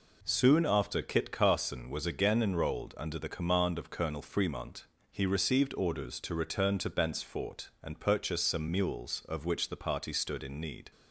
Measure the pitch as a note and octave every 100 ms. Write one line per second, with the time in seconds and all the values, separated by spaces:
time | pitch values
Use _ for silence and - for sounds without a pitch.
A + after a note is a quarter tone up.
0 | _ _ - - B2+ D#3 E3 G#2 G2 -
1 | - A#2+ - - G2+ E2+ - B1+ A#1+ D2
2 | D#2+ D2+ G2 A2+ G#2+ F2 D2+ B1+ A#1 -
3 | D#2 D#2 D2+ - F2 F2+ F2+ D#2+ - -
4 | E2 D2 - - F#2 C2 A#1+ - - _
5 | _ - F#2+ F#2+ - C3 C#3 - F#2 D2
6 | B1 - - E2 D#2+ - G2 G2+ F#2 F2
7 | E2 D2+ - D#2 A#1+ - - _ E2+ D2+
8 | - G#2 - F2 - E2+ D#2 F#2 F2+ B1
9 | A#1+ - - D#2+ D#2+ E2+ - E2 - D2+
10 | - D2+ - C#2+ C2+ C#2+ D#2+ A1 - -
11 | -